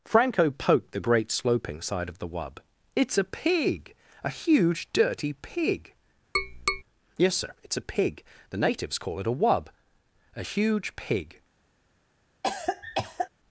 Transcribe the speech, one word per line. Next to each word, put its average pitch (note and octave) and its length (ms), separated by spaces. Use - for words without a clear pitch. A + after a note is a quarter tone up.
Franco A3 480
poked - 420
the G#2 80
great A2+ 300
sloping A2+ 520
side F2+ 260
of E2+ 100
the F2+ 100
wub. D#2+ 300
"It's C4 220
a F#3+ 60
pig! B3+ 680
A C#3+ 60
huge F3 640
dirty D3 420
pig!" F3 600
"Yes F3+ 200
sir, - 180
it's - 120
a A3+ 60
pig. C3 420
The F#2+ 80
natives D3 400
call F2 220
it F#2+ 60
a A2+ 60
wub." C#3 360
"A G2+ 60
huge G#3+ 560
pig. E2 440